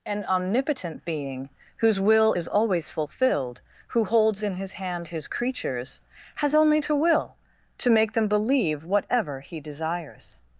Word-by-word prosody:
An 205 0 -4
omnipotent 190 - -1
being, 140 -5 -5 0.3
whose 220 -3 +3
will 220 +2 +5
is 175 -4 -1
always 200 -6 +1
fulfilled, 145 - -1 0.3
who 230 -1 +1
holds 215 0 +2
in 205 -2 -1
his 190 +1 -4
hand 175 -3 -5
his 160 -2 -4
creatures, 145 - -3 0.3
has 295 0 +2
only 305 -1 +5
to 300 - 0
will, 325 +3 +2 0.4
to 245 - +1
make 220 -1 +4
them 220 -2 +1
believe 210 - +1
whatever 195 - 0
he 155 +3 -9
desires. 160 +2 -4
195 Hz, 145 wpm, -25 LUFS, 160-230 Hz, 0.4 s, will